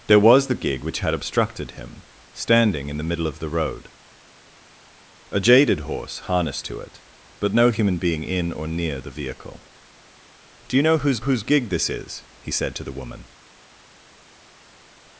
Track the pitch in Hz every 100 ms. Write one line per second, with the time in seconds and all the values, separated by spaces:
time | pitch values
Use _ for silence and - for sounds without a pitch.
0 | - 107 107 131 135 127 78 65 73 -
1 | 87 78 - - 107 - 71 - 60 -
2 | - - - - - 117 113 76 69 73
3 | 80 82 80 73 80 82 76 57 - -
4 | - - - - - - - - - -
5 | - - - 98 98 127 139 87 76 67
6 | 60 - - 90 80 - - 55 50 -
7 | - - - - 101 110 120 110 101 90
8 | 90 78 78 90 85 73 80 85 82 69
9 | 67 71 67 - - - - - - -
10 | - - - - - - - 127 156 160
11 | 143 117 127 127 110 147 117 85 - 62
12 | - - - - - - 71 - - 67
13 | 62 55 - - - - - - - -
14 | - - - - - - - - - -
15 | -